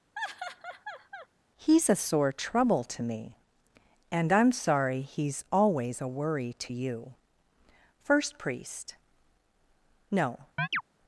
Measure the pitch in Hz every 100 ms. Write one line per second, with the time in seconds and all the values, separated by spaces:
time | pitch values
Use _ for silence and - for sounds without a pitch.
0 | _ 855 831 - 719 - 698 - 831 679
1 | _ 762 571 _ _ _ - 320 - 196
2 | - 156 139 - - 233 254 160 - -
3 | 117 113 117 - _ _ _ _ _ _
4 | _ 170 160 196 247 240 - 143 135 131
5 | 135 - 147 135 - 190 214 151 120 123
6 | 131 131 151 151 120 120 - 123 131 117
7 | 131 - _ _ _ _ _ _ _ _
8 | - 285 - - 151 127 - - - -
9 | _ _ _ _ _ _ _ _ _ _
10 | _ 190 135 120 - - 523 762 _ _